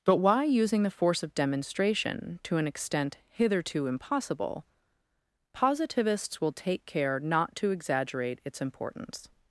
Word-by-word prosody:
But 185 -1 +7
why 205 +8 +6
using 225 -7 +4
the 200 - +2
force 175 -3 +2
of 160 -2 -7
demonstration 175 - 0
to 170 - -1
an 155 -1 +1
extent 145 -1 -2
hitherto 180 -10 +1
impossible, 235 - -3 0.9
Positivists 255 -7 +1
will 155 -1 0
take 185 +5 -3
care 140 -5 0
not 160 +3 +1
to 205 -2 +1
exaggerate 130 -7 -2
its 140 0 -9
importance. 135 -1 -8
175 Hz, 135 wpm, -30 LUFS, 140-215 Hz, 0.9 s, But